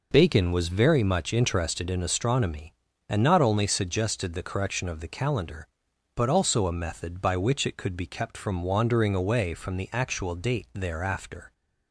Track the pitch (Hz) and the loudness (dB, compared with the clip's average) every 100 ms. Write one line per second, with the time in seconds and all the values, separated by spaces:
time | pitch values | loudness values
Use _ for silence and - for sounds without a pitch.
0 | _ 135 180 - 87 87 85 92 127 156 | _ 6 6 4 4 0 0 2 4 4
1 | 98 90 - 113 120 95 82 - 87 90 | 2 0 0 0 2 0 -2 -4 -2 -2
2 | 87 - 120 127 95 78 78 _ _ _ | -2 -2 0 0 0 -4 -12 _ _ _
3 | - 104 120 185 120 104 101 - 92 107 | -4 2 4 6 6 4 2 0 -2 -2
4 | 110 - 92 87 - 98 98 - 92 85 | -2 -4 -6 -6 -6 -4 -2 -4 -6 -8
5 | 80 - 139 135 78 76 - _ _ _ | -10 -4 -2 -2 -4 -10 -18 _ _ _
6 | _ - 120 175 - 123 90 85 82 - | _ -2 2 2 2 2 0 -2 -6 -6
7 | 85 90 95 92 104 139 - - 101 90 | -10 -2 0 2 0 0 -2 -4 -6 -6
8 | 90 - 113 - 110 92 87 101 117 117 | -8 -6 -8 -6 -4 -2 0 2 2 4
9 | 104 95 92 123 90 82 - 92 - 117 | 4 2 0 0 0 -4 -6 -6 -4 -4
10 | 131 - 95 87 117 123 - 98 92 80 | -4 -4 -4 -4 -4 -4 -6 -6 -4 -2
11 | 95 92 - - - _ _ _ _ | -4 -4 -8 -16 -18 _ _ _ _